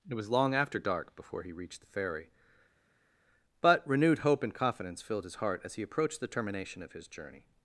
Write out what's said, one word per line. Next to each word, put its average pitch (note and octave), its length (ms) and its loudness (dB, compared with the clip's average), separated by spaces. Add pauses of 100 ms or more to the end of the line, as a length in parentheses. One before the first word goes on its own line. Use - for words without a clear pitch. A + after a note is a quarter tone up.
It C3 60 -4
was G#2+ 140 -4
long C3+ 260 4
after C#3 240 2
dark F2 360 -2
before - 280 -8
he F2 80 -10
reached E2+ 300 -10
the - 60 -20
ferry; E2+ 440 -4 (1300)
but E3+ 240 6
renewed D3 320 4
hope C#3+ 240 4
and A2+ 100 -4
confidence F#2 480 -2
filled G#2 240 -4
his F2+ 120 -12
heart G2 280 -2
as F#2 100 -10
he A2 80 -6
approached D#3 380 -2
the B2 60 -4
termination G2 560 -6
of D2+ 100 -14
his D#2 140 -14
journey. C#2 400 -16 (180)